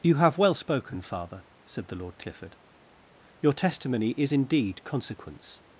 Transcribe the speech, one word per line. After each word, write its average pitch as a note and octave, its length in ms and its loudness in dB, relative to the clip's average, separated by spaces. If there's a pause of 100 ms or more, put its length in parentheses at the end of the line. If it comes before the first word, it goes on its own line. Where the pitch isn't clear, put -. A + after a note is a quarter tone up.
"You E3+ 120 6
have D#3 220 4
well F#3+ 160 6
spoken, B2 480 -4
father," F2+ 440 -8 (200)
said G2 220 -8
the - 80 -8
Lord F2+ 220 -10
Clifford; - 380 -14 (840)
"your D3 120 4
testimony B2+ 580 0
is D3 220 0
indeed C3+ 520 2
consequence. - 800 -8 (180)